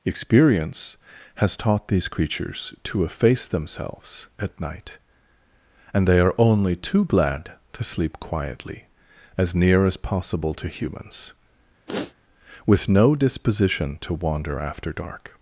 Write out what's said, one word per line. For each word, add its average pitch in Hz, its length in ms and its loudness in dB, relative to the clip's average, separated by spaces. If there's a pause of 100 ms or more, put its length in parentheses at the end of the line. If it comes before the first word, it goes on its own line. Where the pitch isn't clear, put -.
Experience 113 920 2 (380)
has - 200 0
taught 107 320 -2
these 92 200 0
creatures - 680 -6 (100)
to 95 200 -2
efface 113 420 2
themselves - 840 -8 (100)
at 101 200 -8
night, 78 380 -10 (960)
and 95 140 4
they 90 140 6
are 90 160 4
only 107 360 4
too 196 300 0
glad 78 520 0 (180)
to - 100 -8
sleep - 380 -4
quietly, - 640 -8 (520)
as 87 160 0
near 92 320 6
as 92 120 0
possible 82 560 -4
to - 160 -8
humans, - 680 -8 (1300)
with 101 220 4
no 107 260 6
disposition 104 840 0
to - 140 -8
wander 76 480 -4
after 73 360 -8
dark. - 480 -12